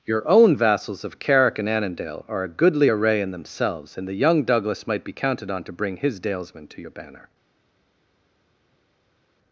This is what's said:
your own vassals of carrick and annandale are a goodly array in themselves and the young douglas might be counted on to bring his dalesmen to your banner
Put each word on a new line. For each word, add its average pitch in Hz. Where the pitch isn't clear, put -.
your 110
own 190
vassals 104
of -
carrick 131
and 104
annandale 92
are 101
a 90
goodly 147
array 110
in 95
themselves 85
and 95
the 98
young 139
douglas 107
might 107
be 98
counted 120
on 95
to 92
bring 95
his 123
dalesmen 90
to -
your 85
banner 76